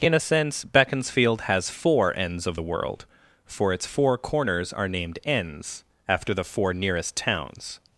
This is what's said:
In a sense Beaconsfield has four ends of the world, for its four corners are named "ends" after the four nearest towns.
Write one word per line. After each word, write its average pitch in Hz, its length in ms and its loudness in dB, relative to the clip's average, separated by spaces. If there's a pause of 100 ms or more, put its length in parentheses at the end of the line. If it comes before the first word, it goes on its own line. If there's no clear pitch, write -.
In 165 140 4
a 156 40 4
sense 156 460 0
Beaconsfield 127 800 2
has 92 280 0
four 123 440 2
ends 87 320 -2
of 87 100 -2
the 87 100 -6
world, - 440 -4 (400)
for 98 260 0
its 92 140 -2
four 131 320 2
corners 95 540 -2
are 98 160 -2
named 87 360 -4
"ends" 87 600 -4 (240)
after 95 260 0
the 92 80 0
four 92 320 0
nearest 90 400 -2
towns. - 640 -4 (200)